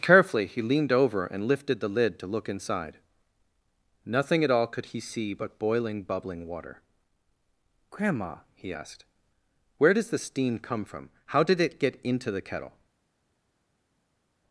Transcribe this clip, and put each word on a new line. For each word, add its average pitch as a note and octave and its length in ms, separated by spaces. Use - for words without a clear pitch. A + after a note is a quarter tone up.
Carefully E3+ 460
he - 140
leaned C3+ 300
over A#2 340
and G2 220
lifted C3+ 320
the G#2+ 100
lid G2+ 300
to F#2 80
look G#2 220
inside. F#2+ 480
Nothing C#3 380
at C3+ 80
all A#2 160
could - 200
he A#2+ 120
see G#2+ 340
but G2+ 260
boiling, A2 440
bubbling F2+ 440
water. D#2 340
''Grandma,' B2 500
he F#2 180
asked, D2+ 320
where E3 160
does A3+ 160
the D3 100
steam B2 400
come A2 240
from? C#2 260
How D3 160
did F3 180
it - 180
get C3 220
into B2 300
the F#2+ 100
kettle?'' C#2 380